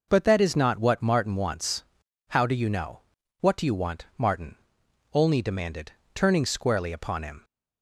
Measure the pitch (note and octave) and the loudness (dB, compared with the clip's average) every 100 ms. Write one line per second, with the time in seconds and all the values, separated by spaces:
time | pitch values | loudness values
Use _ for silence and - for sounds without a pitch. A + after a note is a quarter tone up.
0 | _ G3 A3 G#3+ F#3+ D#3 B2+ G#2+ A#2 A#2 | _ 2 4 4 4 4 2 2 2 2
1 | A#2 A#2+ G#2+ G2 F#2 E2 - - _ _ | 2 0 0 -4 -4 -4 -6 -8 _ _
2 | _ _ _ - B2 B2+ A2+ G2+ D#2+ - | _ _ _ 0 0 0 -2 -2 -6 -12
3 | _ _ _ _ F#3 F#3+ D3+ F#2+ F2 E2+ | _ _ _ _ -2 0 -2 -2 -4 -6
4 | - - A2 F2 D#2+ - _ _ _ _ | -14 -2 -2 -2 -8 -16 _ _ _ _
5 | _ D3 D#3+ C#3+ A2 F#2+ E2+ D#2+ - _ | _ 2 2 2 0 -4 -6 -8 -14 _
6 | _ - F#3+ F#3 B2+ - B2+ G#2 F2 E2 | _ 0 2 2 0 -2 0 0 -2 -8
7 | - E2+ D2+ D2 _ _ _ _ | -6 -6 -8 -14 _ _ _ _